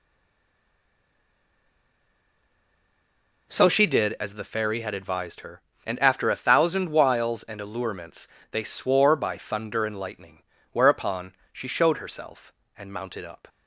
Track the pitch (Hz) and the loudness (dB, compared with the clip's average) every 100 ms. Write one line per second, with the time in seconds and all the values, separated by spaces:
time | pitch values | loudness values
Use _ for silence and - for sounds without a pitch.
0 | _ _ _ _ _ _ _ _ _ _ | _ _ _ _ _ _ _ _ _ _
1 | _ _ _ _ _ _ _ _ _ _ | _ _ _ _ _ _ _ _ _ _
2 | _ _ _ _ _ _ _ _ _ _ | _ _ _ _ _ _ _ _ _ _
3 | _ _ _ _ _ - 180 214 202 131 | _ _ _ _ _ 2 4 6 4 4
4 | 107 107 104 101 101 113 107 117 110 98 | 2 -2 -8 -8 -8 -4 -2 -2 -4 -6
5 | 92 92 90 - 85 87 _ _ - 120 | -4 -4 -4 -10 -16 -18 _ _ -8 2
6 | 135 131 113 101 - 131 170 185 180 151 | 2 4 0 0 4 4 4 0 0 4
7 | 139 120 117 113 - 107 104 113 120 95 | 4 4 0 -4 -8 -10 -6 -4 -4 -4
8 | 82 - - - _ 110 113 - 127 135 | -10 -14 -16 -20 _ -4 -4 -4 2 4
9 | 139 151 101 90 - 107 110 113 107 104 | 6 4 0 -4 -6 -6 -2 -2 -2 -4
10 | 95 - 85 80 _ _ _ 113 131 143 | -8 -10 -20 -20 _ _ _ 4 4 4
11 | 107 92 90 _ _ - 127 - 165 151 | -2 -4 -8 _ _ -12 -8 2 2 2
12 | 95 - - - - _ _ - 98 98 | -6 -10 -12 -16 -20 _ _ -16 -10 -8
13 | 92 98 85 78 - _ | -8 -10 -10 -14 -20 _